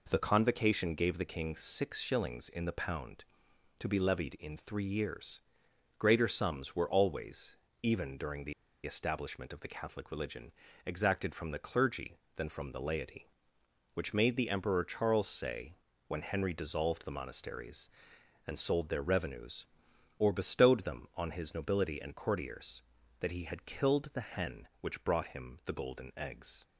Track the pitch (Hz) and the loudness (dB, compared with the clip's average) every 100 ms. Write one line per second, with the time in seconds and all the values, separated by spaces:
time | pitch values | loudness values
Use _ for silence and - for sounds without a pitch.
0 | - - - 104 113 - 110 104 87 80 | 2 2 6 6 6 4 2 4 0 2
1 | 87 85 90 87 80 78 - - 143 - | 2 2 -4 -2 -4 -2 -2 -2 -2 -4
2 | - 127 82 60 - 85 85 - - 82 | 0 0 0 -6 -8 -4 -2 -2 -4 -4
3 | 60 - - _ _ _ _ _ 107 101 | -6 -14 -20 _ _ _ _ _ 0 4
4 | 92 87 82 - 78 76 - 104 98 101 | 4 2 0 -6 -10 -10 -6 -4 -2 0
5 | 104 - - - _ _ _ _ _ _ | -2 -4 -10 -12 _ _ _ _ _ _
6 | 107 117 113 - 92 71 67 87 85 95 | 6 6 6 2 0 -2 -4 -2 4 6
7 | 98 69 55 - - - _ _ 117 107 | 6 2 -8 -10 -12 -16 _ _ 0 2
8 | 76 67 76 71 69 71 _ _ 71 - | 0 -4 -4 -4 -6 -10 _ _ -8 -4
9 | 82 78 71 - 64 - - - 78 - | -2 -2 -6 -8 -10 -10 -10 -10 -10 -10
10 | - 76 73 - 58 _ - - - 87 | -8 -6 -4 -6 -14 _ -20 -10 -8 2
11 | 101 95 90 - 82 73 - 123 131 - | 2 4 -2 -4 -6 -6 -2 2 2 0
12 | - - _ - 78 - 71 64 71 80 | -10 -16 _ -6 -6 -4 -8 -4 -2 -2
13 | 64 - - _ _ _ _ _ _ - | -4 -12 -20 _ _ _ _ _ _ -8
14 | - 104 117 127 117 98 104 92 85 - | -2 2 4 2 0 0 2 2 0 0
15 | 113 113 98 - 67 58 69 - _ _ | 2 4 2 -2 -4 -6 -10 -16 _ _
16 | _ - - 98 95 85 78 82 80 82 | _ -4 -2 0 0 -2 -2 0 2 0
17 | - 71 65 - - 62 60 - - - | -4 -6 -6 -6 -8 -10 -10 -10 -12 -16
18 | - - _ _ - 78 - 87 78 73 | -20 -20 _ _ -8 -4 2 2 2 -2
19 | 73 95 82 62 58 - - _ _ _ | 2 2 2 -8 -10 -12 -14 _ _ _
20 | _ _ 107 95 - - 127 123 90 62 | _ _ 4 4 -2 8 8 8 2 -6
21 | 60 - 85 87 78 82 78 98 85 73 | -10 -6 -4 -4 -6 -4 0 2 2 -2
22 | - - - 98 65 58 - - _ _ | -8 -4 -2 0 -2 -8 -10 -10 _ _
23 | - _ 90 87 82 87 - - 139 143 | -20 _ -4 -4 -6 -8 -8 0 4 4
24 | 143 131 113 - 80 55 - _ 80 - | 0 -8 -6 -4 -4 -6 -18 _ -6 -2
25 | - 85 78 - 64 - - 78 65 65 | 2 2 0 -10 -12 -10 -8 -4 -6 -8
26 | 64 - 71 58 - - - | -12 -10 -10 -8 -10 -10 -14